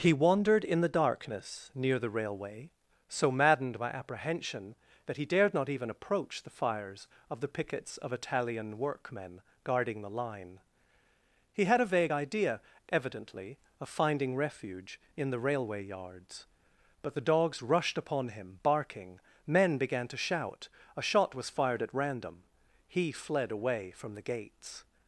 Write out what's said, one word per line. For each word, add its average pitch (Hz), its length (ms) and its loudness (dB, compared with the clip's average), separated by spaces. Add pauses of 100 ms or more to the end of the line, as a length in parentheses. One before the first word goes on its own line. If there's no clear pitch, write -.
He 170 120 8
wandered 196 500 6
in 170 180 2
the 170 80 4
darkness 123 840 0
near 131 240 2
the 113 100 -2
railway, 107 640 -4 (360)
so - 240 2
maddened 131 460 6
by 117 140 -4
apprehension 123 840 -6 (320)
that 135 120 -4
he 147 80 -2
dared 196 280 4
not 143 160 0
even 127 220 -4
approach - 500 -4
the - 80 -18
fires 104 560 -4 (240)
of 135 100 -8
the 131 80 -2
pickets - 500 -6
of 135 140 -8
Italian 117 680 -4
workmen 101 640 -8 (220)
guarding 120 380 0
the 101 80 -10
line. 101 480 -8 (960)
He 202 120 4
had 233 140 6
a 214 140 2
vague 170 200 4
idea 147 500 0 (260)
evidently 123 720 -4 (240)
of 139 80 -10
finding 139 480 0
refuge 98 640 -8 (160)
in 139 140 -2
the 123 80 -2
railway 120 440 -2
yards, 92 600 -12 (560)
but 143 120 -4
the 127 140 -2
dogs 160 340 4
rushed 143 360 2
upon 139 320 -2
him, 95 340 -14
barking; 117 560 0 (260)
men 170 320 4
began 123 300 0
to - 160 -6
shout; 147 460 -4 (260)
a - 60 -6
shot - 340 2
was 127 140 -8
fired 123 320 2
at 110 120 -2
random. 117 500 -4 (440)
He 175 240 0
fled 131 400 -2
away 107 400 -2
from 107 240 -10
the 107 60 -10
gates. - 640 -8 (220)